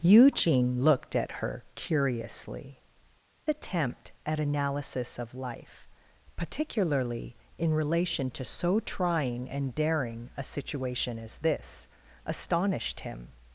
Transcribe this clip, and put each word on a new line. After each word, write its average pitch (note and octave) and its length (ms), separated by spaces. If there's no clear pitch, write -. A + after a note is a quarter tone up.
Eugene C3+ 800
looked C#3+ 320
at A#2 180
her A#2+ 300
curiously. B2 1040
Attempt - 640
at D#3 120
analysis C#3+ 800
of A#2+ 160
life, B2+ 520
particularly C3+ 1000
in E3 140
relation D#3 600
to - 120
so F3+ 360
trying D3 680
and C#3 260
daring C3 600
a C#3 80
situation B2+ 760
as A2+ 200
this, - 500
astonished - 760
him. A#2 280